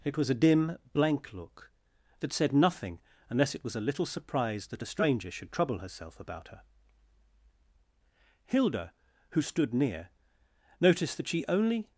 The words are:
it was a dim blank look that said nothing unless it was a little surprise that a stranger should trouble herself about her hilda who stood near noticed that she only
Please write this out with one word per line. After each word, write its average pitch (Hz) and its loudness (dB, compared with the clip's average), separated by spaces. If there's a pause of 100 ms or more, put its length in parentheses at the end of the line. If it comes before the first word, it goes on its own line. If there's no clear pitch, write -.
it 143 -4
was 139 0
a 120 2
dim 160 4 (160)
blank 147 0
look - -14 (500)
that 147 -6
said 151 0
nothing 139 2 (300)
unless 135 2
it - -12
was 117 -6
a 113 -2
little 131 -2
surprise 117 -4
that - -10
a 120 -6
stranger 120 0
should - -14
trouble 139 -2
herself 85 -14
about 85 -12
her - -20 (1800)
hilda 147 0 (380)
who 160 2
stood 143 0
near 107 0 (720)
noticed 170 4
that 135 -8
she 165 -4
only 220 0 (100)